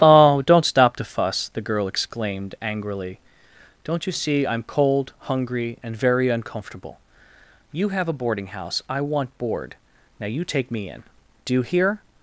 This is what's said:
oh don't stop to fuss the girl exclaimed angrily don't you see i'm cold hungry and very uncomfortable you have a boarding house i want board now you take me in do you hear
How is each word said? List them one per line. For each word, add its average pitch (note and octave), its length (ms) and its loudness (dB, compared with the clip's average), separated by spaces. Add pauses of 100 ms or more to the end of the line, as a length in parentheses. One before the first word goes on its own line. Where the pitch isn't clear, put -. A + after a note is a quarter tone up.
oh D3+ 380 10
don't E3+ 240 6
stop B2+ 300 4
to - 80 -8
fuss - 500 -2
the A#2+ 80 -6
girl G#2 260 -2
exclaimed G2 720 -6
angrily G2+ 600 -6 (640)
don't E3 240 -6
you F#3 40 -4
see C#3+ 360 -2
i'm A#2 160 -2
cold C#3 560 0
hungry A#2+ 640 -4
and A2+ 120 -8
very B2+ 320 2
uncomfortable A2+ 760 -6 (680)
you F#3+ 180 -2
have F#3+ 180 -2
a D3+ 120 -4
boarding G#2+ 280 -2
house F#2 420 -8
i C3+ 120 -2
want C#3+ 360 -4
board F2+ 380 -6 (440)
now A2 60 -6
you A#2+ 180 -4
take C3 300 -4
me G#2 180 -6
in A1+ 140 -14 (400)
do B2+ 100 -2
you B2+ 100 2
hear F#3 360 0 (240)